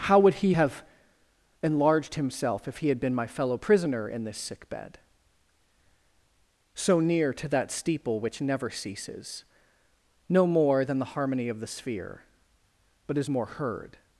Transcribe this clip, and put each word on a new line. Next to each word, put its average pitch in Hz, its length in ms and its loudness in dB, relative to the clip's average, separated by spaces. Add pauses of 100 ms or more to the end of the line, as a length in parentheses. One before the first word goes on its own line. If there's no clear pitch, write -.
How 196 120 8
would 196 180 8
he 185 200 2
have 156 300 2 (760)
enlarged 156 540 2
himself 131 560 -4
if 123 100 -14
he 156 100 0
had 127 120 0
been 127 140 -2
my 117 120 -2
fellow 127 300 -2
prisoner 143 500 2
in 113 180 -8
this 107 120 -10
sick - 320 -14
bed, - 300 -12 (1800)
so 180 240 4
near 165 340 2
to 151 160 -8
that 135 220 0
steeple 123 500 -2
which 113 180 -6
never 135 300 -2
ceases, - 760 -12 (840)
no 185 160 6
more 147 400 4
than 135 140 -2
the 123 80 -2
harmony 131 420 -4
of 110 120 -6
the 110 60 -8
sphere, - 580 -8 (840)
but 147 100 -2
is 143 140 -2
more 127 160 0
heard. - 520 -8 (220)